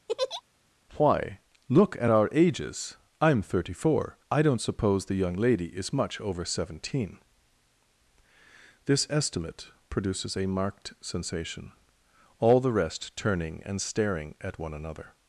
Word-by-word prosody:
Why, - - +3 0.3
look 205 -9 +6
at 120 -1 +4
our 110 -2 +6
ages! 165 +3 +2 0.2
I'm 150 -8 +5
thirty 90 -1 -3
four: 155 - 0
I 150 - +3
don't 150 -7 +4
suppose 100 -4 0
the 95 -1 -1
young 90 -1 -1
lady 110 -2 +2
is 95 +3 -7
much 130 -3 -1
over 95 -5 -5
seventeen. 80 -2 -4 1.7
(This 140 0 +4
estimate 140 - -2 0.2
produces 95 -1 -3
a 95 0 -1
marked 95 +1 -4
sensation, 85 -2 -7 0.7
all 120 +3 +7
the 130 -1 +1
rest 80 -7 -2
turning 85 -6 -2
and 100 -1 -5
staring 95 -10 -2
at - - -9
one 80 -1 -8
another. 75 +1 -12
100 Hz, 130 wpm, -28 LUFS, 90-120 Hz, 1.7 s, all